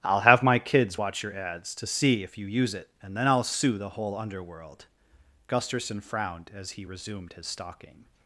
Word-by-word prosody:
"I'll 100 +1 +2
have 120 +3 +10
my 125 -1 +6
kids 120 -6 +2
watch 105 0 -4
your 105 -1 -8
ads 90 -3 -8
to - - -10
see 125 -8 +2
if 95 - -14
you 100 - -9
use 120 +3 0
it 95 - -11
and 100 +1 -12
then 130 +3 0
I'll 130 -2 +5
sue 130 -4 0
the 100 0 -8
whole 105 -1 -6
underworld." 85 -8 -12 0.6
Gusterson 125 -3 -3
frowned 100 -4 -7
as 95 -1 -10
he 100 - -13
resumed 95 -1 -12
his - - -14
stalking. - - -11
105 Hz, 195 wpm, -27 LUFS, 95-120 Hz, 0.6 s, have